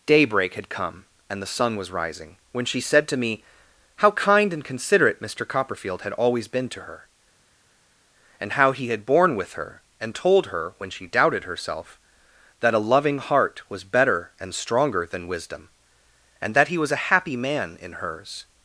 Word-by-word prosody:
'Daybreak 140 -12 +5
had - - -11
come, - - -7 0.2
and 100 -1 -7
the 95 - -6
sun 120 -3 0
was 95 -3 -8
rising, 85 -4 -7
when 125 0 -4
she 125 +1 -2
said 150 +3 +4
to 145 - -2
me, 115 -4 -3 0.5
how 210 - +7
kind 205 0 +4
and 150 -5 -7
considerate 130 +10 +3
Mister 110 0 -7
Copperfield 125 -8 -4
had 100 - -6
always 120 -3 0
been 125 +2 -4
to - - -11
her, - - -16 1.3
and 100 - -6
how 135 -1 +6
he 130 -2 -6
had 110 -3 -3
borne - - +5
with - - -6
her, - - -11 0.2
and 110 0 -7
told 190 +1 +3
her, - - -6
when 95 - -10
she 95 0 -12
doubted - - +3
herself, - - -9 0.6
that 115 -1 +3
a 105 -1 +1
loving 140 +4 +3
heart 135 - 0
was 100 -2 -10
better 95 - +2
and - - -11
stronger 85 - 0
than 85 +1 -9
wisdom, 85 -2 -9 0.7
and 105 +3 -5
that 140 +2 +7
he 175 +1 -3
was 150 -2 -1
a 145 - -1
happy 185 -7 +3
man 125 - -4
in - - -14
hers. - - -9
120 Hz, 185 wpm, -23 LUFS, 100-145 Hz, 1.3 s, how